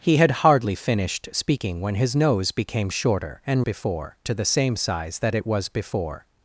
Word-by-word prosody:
He 160 -3 +4
had 165 +1 +5
hardly 135 -10 +6
finished 100 -2 -2
speaking 110 - -1
when 100 +3 -3
his 130 +5 0
nose 135 -12 +3
became 110 -3 -3
shorter 90 - -1
and 130 -2 +1
before 110 -5 -4
to - - -1
the - - -4
same 130 -6 +2
size 80 -3 -3
that 115 -1 -1
it 110 0 -2
was 105 -4 -1
before. - - -6
110 Hz, 185 wpm, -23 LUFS, 95-135 Hz, -, hardly